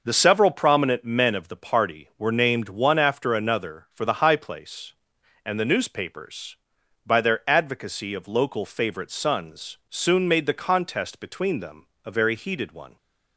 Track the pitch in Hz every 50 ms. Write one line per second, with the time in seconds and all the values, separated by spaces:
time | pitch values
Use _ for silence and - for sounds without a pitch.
0 | _ 117 113 - - 175 202 202 208 180 - - - 151 147 147 143 131 123 117
1 | - 117 117 123 127 120 104 95 82 - 92 - - - - 117 107 90 78 -
2 | - _ _ _ 107 113 113 120 120 120 120 117 107 98 95 104 123 143 156 160
3 | 147 143 139 - - 127 113 107 107 113 113 104 90 80 78 80 _ _ _ -
4 | 113 113 110 - 156 160 156 147 - - 85 78 78 - - - - - _ _
5 | _ _ _ _ _ _ _ _ _ 107 107 107 110 120 175 254 247 - _ 110
6 | 92 80 _ 80 - - - - - - - _ _ _ _ _ _ _ _ _
7 | _ - 117 117 110 117 113 - _ - 147 165 165 139 131 _ - 98 - -
8 | 107 101 101 95 85 101 104 117 139 139 - 110 98 - - - 117 110 92 95
9 | 90 - - - - 156 135 101 85 80 - - - - - _ _ _ - -
10 | - 170 180 185 185 175 165 160 147 147 135 - - - 185 180 180 - - 104
11 | 92 - - _ - - - - 180 196 175 113 87 76 76 78 _ _ _ _
12 | _ 113 98 113 110 110 113 107 - 190 190 143 107 73 78 80 69 65 - _
13 | _ _ _ _ _ _ _